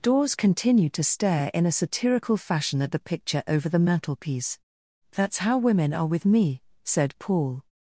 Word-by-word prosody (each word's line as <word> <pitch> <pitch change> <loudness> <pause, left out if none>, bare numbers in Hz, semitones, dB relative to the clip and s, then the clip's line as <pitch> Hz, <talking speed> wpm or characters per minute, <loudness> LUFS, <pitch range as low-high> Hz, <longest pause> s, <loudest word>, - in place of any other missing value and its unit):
Dawes 270 +2 +3
continued 205 - +3
to 160 - -2
stare 155 -3 +1
in 170 +1 +2
a - - +1
satirical 240 +8 0
fashion 155 -7 -2
at 140 +1 -3
the 160 - -1
picture 155 -3 -4
over 155 +1 0
the 175 - +1
mantelpiece. 155 -6 -1 0.5
"That's 195 0 -1
how 235 +7 +1
women 195 -12 +2
are 165 0 -1
with 170 +4 -2
me," 200 - +3 0.2
said 145 -4 0
Paul. 145 -9 -2
170 Hz, 170 wpm, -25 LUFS, 150-210 Hz, 0.5 s, Dawes